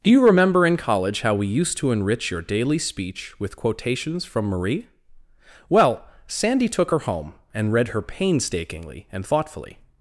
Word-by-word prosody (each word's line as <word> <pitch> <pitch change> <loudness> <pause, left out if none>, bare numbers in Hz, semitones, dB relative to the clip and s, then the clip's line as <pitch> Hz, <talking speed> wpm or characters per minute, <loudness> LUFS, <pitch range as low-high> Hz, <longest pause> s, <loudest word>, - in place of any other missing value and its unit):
Do 200 - +4
you 255 +2 +8
remember 185 -4 +7
in 170 0 +3
college 105 - -1
how 110 -2 +2
we 100 0 -1
used 150 - 0
to 140 -4 0
enrich 110 +1 -1
your 90 -2 -5
daily 120 - -1
speech 95 - -7
with 100 -1 -7
quotations 125 +9 -3
from 110 -11 -4
Marie? 100 - -3 0.8
Well, - - +5 0.2
Sandy 240 +3 +1
took 190 -5 0
her 165 - +1
home 80 - -6 0.2
and 110 0 -2
read 120 0 +2
her 110 - -3
painstakingly 90 - -4
and 95 +1 -9
thoughtfully. 155 +5 -4
120 Hz, 170 wpm, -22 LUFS, -, 0.8 s, you